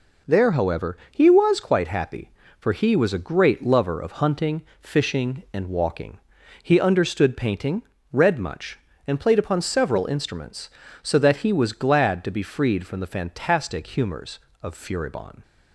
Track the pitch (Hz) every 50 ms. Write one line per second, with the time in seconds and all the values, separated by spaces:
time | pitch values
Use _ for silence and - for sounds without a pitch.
0 | _ _ _ _ _ - 143 196 247 240 170 131 101 90 85 82 90 85 90 -
1 | - _ _ - 294 349 349 392 415 427 403 - - - 135 98 90 85 98 92
2 | - - - - - _ _ _ _ - _ _ - 110 104 - 214 220 233 170
3 | 117 98 98 90 87 - 156 185 190 147 107 - - 120 131 127 101 87 82 -
4 | - 92 - - 147 151 147 - 160 151 151 160 - _ _ _ _ - - 151
5 | 139 - - 135 123 123 131 135 - _ - 98 92 90 90 87 85 82 - -
6 | - 57 - - _ _ _ _ _ - - - _ - 170 175 - 185 190 180
7 | 175 - - - 151 131 120 - 123 113 101 - - 135 160 233 - _ _ _
8 | _ _ - 123 160 202 180 123 95 73 - - - - - _ _ _ _ _
9 | _ - 143 143 - 226 226 - - - 196 180 170 - - 262 262 165 117 95
10 | 92 - 139 147 - - 92 82 73 58 - - - - _ - - - - -
11 | _ - - 143 135 139 143 - - 214 208 156 120 104 110 _ 131 131 143 147
12 | 135 107 92 90 - 98 90 104 95 - - - 147 127 104 90 90 - - 92
13 | 92 - - 101 87 90 _ - - - 175 160 - - - 82 - - - 143
14 | 123 101 80 58 - - - - _ _ _ _ - 101 90 - - - 92 87
15 | 78 67 - - - - - - - _ _ _ _ _